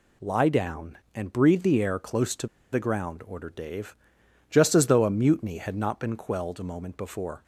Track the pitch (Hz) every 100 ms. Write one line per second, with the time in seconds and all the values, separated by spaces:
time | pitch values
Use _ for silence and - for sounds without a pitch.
0 | _ _ 101 101 151 135 87 80 82 76
1 | _ 110 95 120 143 185 185 127 101 92
2 | - 117 123 - 120 _ _ 127 117 107
3 | 87 80 - 90 82 - 78 90 104 _
4 | _ _ _ _ _ 151 156 170 135 123
5 | 107 101 131 160 107 82 - 98 104 -
6 | 113 113 - 95 87 87 90 85 90 -
7 | 95 - 90 95